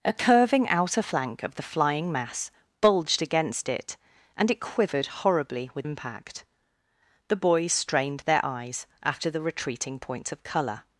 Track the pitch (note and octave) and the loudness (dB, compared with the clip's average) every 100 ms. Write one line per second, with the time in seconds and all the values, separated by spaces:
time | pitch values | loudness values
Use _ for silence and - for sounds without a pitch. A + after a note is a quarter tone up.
0 | - A3 - A#3+ A#3+ C#4 B3 F3 F3+ - | -2 0 6 6 8 4 4 2 2 0
1 | - D3+ B2+ A#2 G#2 - - E3 D3 D3 | 0 -2 -2 -6 -8 -8 -6 2 2 2
2 | F3 C#3+ A#2 - - _ _ _ G#3+ F#3+ | -2 -4 -4 -8 -10 _ _ _ 6 6
3 | D#3 - D#3+ D#3+ D#3 - - B2+ - - | 2 -2 2 0 0 -4 -4 -6 -8 -16
4 | _ _ _ - A3 A#3 - - G3+ C#3 | _ _ _ 0 0 0 -2 0 0 0
5 | C3+ - G3 E3+ C#3 B2 B2+ C#3 D3+ D3 | -2 0 2 2 0 -6 -6 -8 -8 -8
6 | B2 A2 - - _ _ _ _ _ _ | -10 -12 -16 -20 _ _ _ _ _ _
7 | _ _ _ G3+ F3+ E3 E3+ - - D3 | _ _ _ 0 4 2 2 -2 0 -2
8 | C#3 C#3+ - D#3 C#3 B2 A#2+ B2 - _ | -2 -4 0 0 0 -6 -8 -10 -14 _
9 | D3 - E3 D#3 D#3+ - - A#2 C#3 C3 | -6 -2 -4 -2 -4 -4 -6 -6 -8 -8
10 | - B2+ - - - E3 B2+ G#2 _ | -10 -10 -8 -12 -4 -2 -2 -6 _